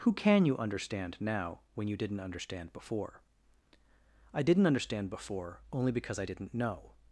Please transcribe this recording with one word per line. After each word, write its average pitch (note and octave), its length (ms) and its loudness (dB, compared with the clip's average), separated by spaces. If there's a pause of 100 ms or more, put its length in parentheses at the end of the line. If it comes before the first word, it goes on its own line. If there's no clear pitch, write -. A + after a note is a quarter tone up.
"Who A#3 80 6
can G3+ 340 6
you C3 100 4
understand G2+ 640 -4
now G2+ 400 -2 (140)
when G#2+ 120 -4
you G#2 80 0
didn't G2+ 260 -2
understand F2 520 -8
before?" - 480 -8 (1120)
"I D3+ 100 0
didn't F3 240 6
understand A2+ 440 0
before F#2 500 -8 (120)
only B2+ 200 0
because A#2 260 -4
I G2 60 -2
didn't F#2+ 320 -8
know. A#2 380 -4 (200)